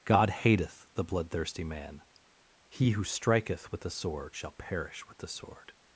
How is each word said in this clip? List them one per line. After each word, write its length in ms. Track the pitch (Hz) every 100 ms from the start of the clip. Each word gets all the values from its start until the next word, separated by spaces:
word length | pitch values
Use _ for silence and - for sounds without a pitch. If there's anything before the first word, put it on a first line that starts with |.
God 260 | - 104 107
hateth 560 | - 117 104 82 - -
the 80 | -
bloodthirsty 600 | 80 92 80 85 78 -
man; 380 | 80 78 71 73 - _ _ _ _ _ _
he 240 | - 127
who 120 | 104
striketh 680 | 95 - - 113 - 90 -
with 100 | -
the 100 | 87
sword 420 | - 92 76 69
shall 180 | - 76
perish 560 | - - 90 73 - -
with 120 | -
the 80 | 87
sword." 460 | - - - - - _